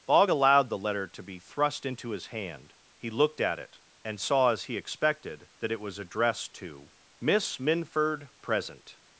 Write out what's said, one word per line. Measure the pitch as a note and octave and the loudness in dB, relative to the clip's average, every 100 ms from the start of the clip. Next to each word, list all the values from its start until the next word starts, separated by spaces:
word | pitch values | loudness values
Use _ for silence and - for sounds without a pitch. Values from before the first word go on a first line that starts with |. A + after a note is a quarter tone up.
Bog | - D#3 G3 | 6 6 6
allowed | D3+ C3+ C#3 B2+ | 6 6 6 4
the | G#2 | -2
letter | G#2 G2+ F#2+ | -2 -2 -4
to | - | -10
be | F#2+ F#2 | -12 -14
thrust | - - D3 - C3+ | -10 0 0 0 -8
into | B2 A#2+ | -6 -6
his | G2+ - | -6 -6
hand. | A#2 F#2+ D2 C#2+ _ _ _ | -8 -8 -10 -16 _ _ _
He | A#2+ | -8
looked | A2+ D3+ - | 0 0 2
at | G2+ E2 | -2 -2
it, | - - _ _ | -10 -18 _ _
and | A2 G#2 | -10 -8
saw, | - C#3 B2+ | 0 4 4
as | A2 | 2
he | - A2 | -4 -8
expected, | - - D#3 D3+ F2 D2+ - _ | -8 -2 0 0 -8 -12 -16 _
that | A2 | -6
it | A2 | -4
was | G#2 F#2+ | -6 -10
addressed | F2+ G#2+ A#2 A2 - | -10 0 0 0 -10
to | - F2+ C#2+ C#2+ _ _ _ | -12 -12 -14 -20 _ _ _
"Miss | B2 G3+ - - | 0 0 -2 -4
Minford, | C3+ E3 D#3+ D3+ D#3 D3+ C#3+ _ | 0 0 -2 -2 -2 -4 -12 _
Present." | - G#2+ F2 C#2 - - _ | -2 -2 -2 -14 -20 -20 _